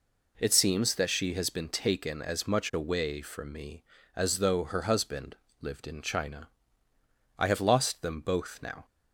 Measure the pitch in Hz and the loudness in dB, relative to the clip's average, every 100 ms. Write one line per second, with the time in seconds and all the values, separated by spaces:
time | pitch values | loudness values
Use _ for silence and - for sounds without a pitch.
0 | _ _ _ - 107 - 101 92 117 - | _ _ _ -4 4 4 6 4 2 2
1 | 90 - 92 90 85 90 82 - 117 92 | 0 2 0 0 -2 -2 -4 0 0 0
2 | 78 76 - 85 - 104 - - 76 87 | -2 -6 -4 -4 0 0 0 -4 0 0
3 | 78 73 - - 73 76 73 80 _ - | 0 -4 -8 -10 -10 -10 -12 -14 _ -20
4 | _ - 92 92 98 90 78 92 95 110 | _ -2 0 4 4 2 0 -2 2 0
5 | - 71 65 - _ _ 73 69 73 76 | 0 -6 -8 -18 _ _ -10 -8 -10 -6
6 | - 92 73 71 - _ _ _ _ _ | -4 -2 -4 -10 -16 _ _ _ _ _
7 | _ _ _ - 95 101 98 127 131 - | _ _ _ -2 2 4 6 6 4 -2
8 | 85 78 76 90 - - - - - _ | -6 -4 0 0 -2 -10 -10 -12 -16 _
9 | _ | _